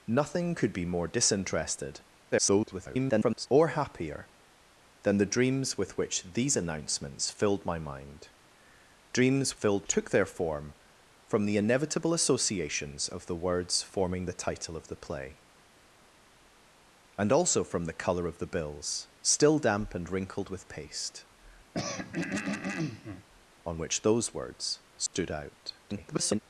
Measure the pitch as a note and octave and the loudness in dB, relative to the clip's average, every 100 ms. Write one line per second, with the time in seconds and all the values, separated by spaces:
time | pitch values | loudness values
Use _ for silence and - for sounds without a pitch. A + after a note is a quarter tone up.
0 | - B2 D3 F3+ F3 E3 A#2 F#2 F2 F2+ | 2 2 2 -2 -2 0 0 0 -2 0
1 | E2 A#2 - G2+ F#2 F2 D#2 - C#2 C#2+ | 0 2 2 2 0 -2 -2 -6 -8 -10
2 | - _ - A#2 - G2 A2 F#2 C2+ B2+ | -20 _ 0 2 6 4 4 -4 -4 -2
3 | C3 A2 A2+ A2 - C3+ D#3+ D3+ C#3 - | 2 4 4 0 4 6 6 2 -4 -4
4 | D#2+ C#2+ - - - - - - - - | -8 -8 -14 -20 -20 -20 -20 -20 -20 -2
5 | G#2 G2+ G2 A#2+ B2+ C3+ C3 - F#2+ - | 2 4 4 4 4 2 -2 -2 -4 -2
6 | - - F#2 G2 C#3 A#2+ E2+ D#2 - - | -2 -4 -4 -2 2 0 0 -4 -4 -6
7 | D2 C2+ - - G#2+ G2+ F#2 E2+ D2+ C2+ | -6 -6 -6 2 2 2 -2 -4 -6 -10
8 | C#2+ C#2+ - - - - - - - - | -14 -18 -20 -20 -20 -20 -20 -20 -20 -20
9 | - - B2+ C3+ C3+ - G#2+ G2+ - - | -4 4 4 4 0 0 2 2 2 0
10 | - A#2 F#2 - E2+ D2 D2+ - - - | 2 2 2 0 -2 -2 -8 -16 -20 -20
11 | - - - A2+ G#2 G#2 G#2+ B2+ D3+ E3+ | -20 -20 -2 0 2 2 4 2 2 -2
12 | E3 E3 - C3 - G2 D2+ - D2 C#2+ | 0 2 2 2 2 -2 -2 -4 -6 -8
13 | - F2 - F2 F2+ F2+ F2+ - - - | -8 -8 -6 -2 0 0 0 -2 -2 -2
14 | F2+ F2+ F2 - - E2 - D#2+ - - | 0 -2 -4 -4 -6 -6 -8 -10 -10 -14
15 | - D2+ C2+ C#2+ - - - - - - | -8 -8 -8 -14 -20 -20 -20 -20 -20 -20
16 | - - - - - - - - - - | -20 -20 -20 -20 -20 -20 -20 -20 -20 -20
17 | - - G#2 C#3 F3+ A2 F2+ F#2 E2 - | -14 -2 4 4 4 2 0 -2 -4 -2
18 | - F2+ E2+ D#2+ D#2+ F2+ D2+ D2 - - | 0 0 -2 -4 -4 -4 -4 -8 -6 -8
19 | - - - - D3+ D#3 A#2+ G#2 G#2 G2 | -10 -6 0 6 6 6 4 2 -2 -6
20 | E2+ F#2+ F#2+ - F#2+ F#2 - - C#2+ - | -4 -4 -4 -6 -6 -10 -10 -14 -10 -8
21 | - - - - - - - - D5 - | -8 -10 -20 -20 -20 -20 -10 -6 -6 -8
22 | - - - G#3 G3 G#3 F#3+ F#3+ D3+ G#2+ | -6 -6 -4 -4 -4 -4 -4 -4 -4 -6
23 | G#2+ F#2+ - - - - E2+ E2 D#2 - | -12 -14 -16 -20 -20 -10 -6 -4 -2 2
24 | G#2+ A#2 G#2+ D#2 B1+ - - - - - | 4 4 2 -6 -10 -8 -6 -6 -10 -8
25 | - - E2+ D#2 C#2 - - - - G2+ | -4 -2 -2 -4 -8 -12 -16 -16 -10 -10
26 | - D3+ - A2 | -4 -2 0 0